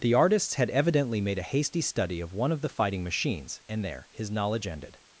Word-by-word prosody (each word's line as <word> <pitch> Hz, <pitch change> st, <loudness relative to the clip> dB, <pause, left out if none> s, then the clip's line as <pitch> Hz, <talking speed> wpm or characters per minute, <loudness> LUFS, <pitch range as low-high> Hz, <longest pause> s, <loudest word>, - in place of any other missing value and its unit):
The 120 Hz, 0 st, +4 dB
artists 205 Hz, +9 st, +5 dB
had 125 Hz, -3 st, +2 dB
evidently 140 Hz, -6 st, +3 dB
made 100 Hz, -1 st, -1 dB
a 95 Hz, -, -3 dB
hasty 145 Hz, -, 0 dB
study 90 Hz, -, -1 dB
of 85 Hz, +1 st, -9 dB
one 125 Hz, +10 st, +1 dB
of 160 Hz, -3 st, -1 dB
the 155 Hz, -, -1 dB
fighting 100 Hz, -6 st, -1 dB
machines, 90 Hz, -, -2 dB
and 110 Hz, -1 st, -3 dB
there 90 Hz, -, -8 dB
his 110 Hz, -2 st, -7 dB
knowledge 105 Hz, +1 st, -1 dB
ended. 80 Hz, -6 st, -10 dB
110 Hz, 220 wpm, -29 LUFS, 95-140 Hz, -, artists